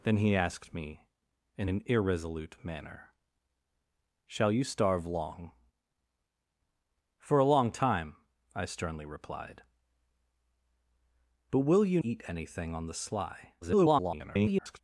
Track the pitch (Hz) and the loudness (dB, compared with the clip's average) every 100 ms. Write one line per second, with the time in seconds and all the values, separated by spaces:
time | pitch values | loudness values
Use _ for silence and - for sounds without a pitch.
0 | 113 107 107 98 87 - - 87 76 78 | 2 4 4 4 2 -4 -12 -10 -10 -14
1 | _ _ _ _ _ - 95 95 - 117 | _ _ _ _ _ -6 -2 -2 0 2
2 | 95 87 82 80 80 - 87 78 76 82 | 2 0 -4 -8 -10 -12 -10 -10 -12 -16
3 | - _ _ _ _ _ _ _ _ _ | -20 _ _ _ _ _ _ _ _ _
4 | _ _ _ - 107 113 139 - 101 92 | _ _ _ 0 2 2 -2 0 2 2
5 | 82 85 78 90 85 _ _ _ _ _ | -2 -4 -4 -8 -16 _ _ _ _ _
6 | _ _ _ _ _ _ _ _ _ _ | _ _ _ _ _ _ _ _ _ _
7 | _ _ - 143 135 147 117 - 131 95 | _ _ 2 4 6 6 2 0 0 0
8 | 78 - _ _ _ - 90 - 85 80 | -4 -14 _ _ _ -8 -8 -6 -6 -6
9 | 73 73 - 73 76 - - _ _ _ | -10 -14 -12 -12 -12 -16 -20 _ _ _
10 | _ _ _ _ _ _ _ _ _ _ | _ _ _ _ _ _ _ _ _ _
11 | _ _ _ _ _ 135 139 190 202 180 | _ _ _ _ _ 0 4 4 4 2
12 | 117 117 - 85 78 - 82 82 82 78 | 0 -4 -6 -8 -8 -8 -6 -6 -6 -8
13 | - 107 90 - - _ 85 208 160 143 | -6 -4 -4 -10 -20 _ 0 4 6 4
14 | 87 78 - 101 107 98 - - | 2 -6 -4 0 2 0 -4 -18